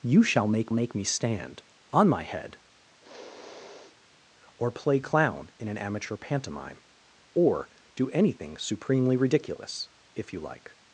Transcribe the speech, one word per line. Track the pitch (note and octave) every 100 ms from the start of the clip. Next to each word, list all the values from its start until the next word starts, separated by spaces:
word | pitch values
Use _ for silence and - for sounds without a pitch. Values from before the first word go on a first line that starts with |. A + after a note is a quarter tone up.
"You | B2 E3
shall | A3+ - G#2+
make | G#2+ G#2+
make | A2+ A#2
me | G#2
stand | G2 - A#2 A2 B1+ C#2+ _ _ _
on | D3+ G3+
my | F#2
head, | D#2+ E2 - - _ _ _ _ - - - - - - - - - _ _ _ _ _ - -
or | A#2+
play | - D3+ C#3
clown | C3+ D#3 D3 D2 C2+ -
in | G#2+
an | G#2+
amateur | G2+ G#2 -
pantomime, | G#2 - C#3+ C3+ C#2+ C#2 C#2 _ _ _ _ _
or | - E3 E2 - - _
do | - C3
anything | D3 G3 - D2+ D#2
supremely | - G#2+ - C3+ B2+ B2+
ridiculous, | C3 D3 - - - - - _ _
if | - G#2
you | F2+
like. | D2 - - - _